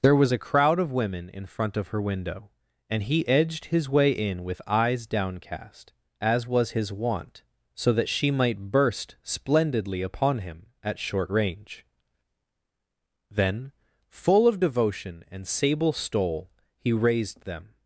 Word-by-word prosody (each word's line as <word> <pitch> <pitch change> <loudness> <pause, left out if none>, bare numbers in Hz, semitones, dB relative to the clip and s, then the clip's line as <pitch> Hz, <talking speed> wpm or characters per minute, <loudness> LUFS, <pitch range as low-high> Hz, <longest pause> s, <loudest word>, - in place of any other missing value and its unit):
There 140 +2 +8
was 140 -3 +5
a 125 - +2
crowd 145 +7 +4
of 180 -5 0
women 100 -9 -3
in 95 +1 -12
front 110 +2 -5
of 105 -4 -3
her 105 - -3
window, 95 -1 -5 0.4
and 110 0 -1
he 155 +8 0
edged 160 +5 +2
his 165 -4 0
way 140 +1 +5
in 100 -8 -3
with 90 0 -7
eyes 115 +3 +1
downcast, 95 -5 -6 0.3
as 115 +2 +1
was 125 -2 +1
his 110 -2 -3
wont, 105 -3 -5 0.3
so 120 - +2
that 115 +1 0
she 145 -1 +2
might 120 -7 0
burst 135 -5 +1
splendidly 125 - 0
upon 135 +8 0
him 90 +3 -12
at 105 - -4
short 95 -2 -2
range. 105 -1 -3 1.4
Then, 105 +7 -1 0.4
full 205 +6 +4
of 215 -6 +3
devotion 105 - -1
and 95 0 -12
sable 150 +7 +2
stole, 90 - -2 0.3
he 120 - -1
raised 115 -2 0
them. 95 +4 -11
110 Hz, 150 wpm, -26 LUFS, 95-135 Hz, 1.4 s, There